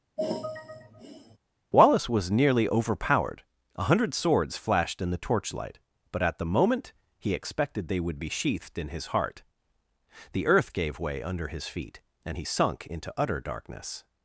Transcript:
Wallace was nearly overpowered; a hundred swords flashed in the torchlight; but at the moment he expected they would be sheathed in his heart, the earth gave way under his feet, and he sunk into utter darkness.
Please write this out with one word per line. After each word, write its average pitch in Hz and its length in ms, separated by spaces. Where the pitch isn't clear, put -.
Wallace 214 340
was 98 240
nearly 123 380
overpowered; 110 760
a 87 80
hundred 185 280
swords 101 460
flashed 92 420
in 90 80
the 90 160
torchlight; 60 540
but 85 100
at 85 160
the 85 80
moment 165 480
he 98 140
expected 98 540
they 92 120
would 85 200
be 76 100
sheathed - 480
in 78 120
his 78 180
heart, - 340
the 92 120
earth 180 280
gave 76 260
way 71 240
under 82 240
his 78 200
feet, - 360
and 85 100
he 85 100
sunk - 440
into - 340
utter 113 220
darkness. - 640